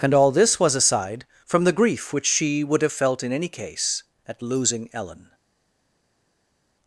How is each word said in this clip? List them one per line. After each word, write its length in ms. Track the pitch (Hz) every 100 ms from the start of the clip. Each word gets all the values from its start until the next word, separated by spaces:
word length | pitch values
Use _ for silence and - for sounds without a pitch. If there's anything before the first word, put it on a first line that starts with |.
And 120 | 139
all 160 | 139 139
this 280 | 135 226 -
was 140 | 165
aside 500 | 135 - 117 95 117 - _
from 200 | - 175
the 140 | 180 170
grief 340 | 233 139 -
which 140 | 143 -
she 360 | - 151 147
would 200 | 143 151
have 100 | 151
felt 320 | - 135 127
in 100 | 123
any 160 | 135 175
case 540 | - 92 80 - - _ _ -
at 160 | -
losing 460 | 120 131 117 113 113
Ellen. 360 | 120 92 78 90 _ _ _ _ _ _ _ _ _ _ _ _ _ _ _